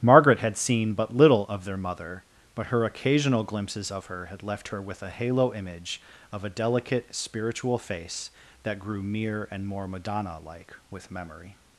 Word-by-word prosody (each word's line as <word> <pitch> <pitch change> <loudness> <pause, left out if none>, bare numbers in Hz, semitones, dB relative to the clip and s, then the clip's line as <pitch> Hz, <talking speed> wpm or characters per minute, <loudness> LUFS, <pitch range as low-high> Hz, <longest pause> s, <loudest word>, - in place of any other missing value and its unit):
Margaret 140 +5 +11
had 110 -3 -1
seen 110 -1 +2
but 110 +3 -2
little 130 -7 +9
of 100 -3 -6
their 95 0 -6
mother, 90 -1 -7 0.3
but - - -5
her 120 -2 +2
occasional 130 +1 +3
glimpses 100 -1 -5
of 95 -3 -8
her 90 -1 -8
had 100 +3 -15
left 105 0 -6
her 105 -2 -6
with 100 -1 -11
a 95 - -8
halo 125 +6 +1
image 90 -4 -8 0.3
of 105 -1 -9
a 105 - -5
delicate, 120 +4 -1
spiritual 115 +2 -2
face 90 -6 -7 0.3
that 105 -2 -4
grew 100 0 -6
mere 105 0 -3
and 100 -1 -7
more 100 -1 -6
Madonna 95 -1 -6
like 80 +2 -17 0.2
with 95 -1 -15
memory. 90 +1 -13
105 Hz, 180 wpm, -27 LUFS, 95-115 Hz, 0.3 s, Margaret